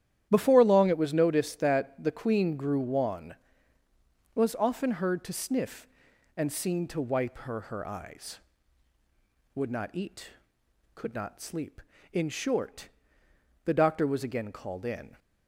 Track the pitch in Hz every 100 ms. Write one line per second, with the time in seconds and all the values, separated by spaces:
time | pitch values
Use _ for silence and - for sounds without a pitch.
0 | _ _ _ 208 - 262 226 196 190 160
1 | 151 156 165 151 147 - 147 139 135 -
2 | 156 - 226 214 180 147 139 139 123 135
3 | 120 90 80 - _ _ _ _ _ _
4 | _ _ _ - 226 - 226 240 269 175
5 | 185 180 - - - 262 135 - - _
6 | _ _ _ - 147 - 190 175 170 165
7 | 123 131 123 - - 113 - 107 - 101
8 | - 80 - - _ _ _ _ _ _
9 | _ _ _ _ _ 135 131 117 104 175
10 | 202 - - - _ _ _ _ _ -
11 | - 117 104 - - 165 143 - - _
12 | _ - 156 - 269 220 - - - _
13 | _ _ _ _ _ _ - 160 156 156
14 | 147 139 127 120 104 - 104 92 113 107
15 | 73 - _ _